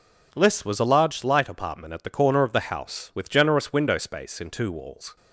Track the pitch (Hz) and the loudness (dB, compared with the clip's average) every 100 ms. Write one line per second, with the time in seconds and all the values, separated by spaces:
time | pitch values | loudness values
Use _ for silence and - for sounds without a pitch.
0 | _ _ _ - 202 - 104 101 117 143 | _ _ _ 2 2 2 -4 0 4 4
1 | 160 - 127 143 131 92 90 73 80 82 | 4 0 2 2 0 -6 -8 -8 -12 -10
2 | - - 139 139 131 110 - 76 64 - | -8 2 2 4 2 0 -2 -8 -8 -14
3 | - - - 139 151 147 - 143 147 82 | -10 -10 0 2 4 2 0 -2 0 -2
4 | - 78 65 - 80 - 113 80 67 - | -4 -10 -12 -12 -12 -6 -4 -4 -12 -16
5 | - - _ | -20 -20 _